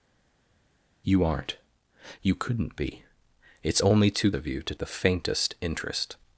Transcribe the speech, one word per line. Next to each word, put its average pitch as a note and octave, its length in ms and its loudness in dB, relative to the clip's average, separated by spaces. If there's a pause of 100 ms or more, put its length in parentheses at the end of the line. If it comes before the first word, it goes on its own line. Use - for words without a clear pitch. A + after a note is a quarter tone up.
(1040)
You F#2+ 180 4
aren't. D#2 320 -2 (680)
You - 120 4
couldn't A2+ 400 -4
be. - 280 -6 (600)
It's - 200 0
only G#2 300 6
too G2+ 220 0
of D2 140 -6
you C2+ 160 -6
to - 160 -8
the - 80 -6
faintest - 760 -2
interest. - 560 -6 (220)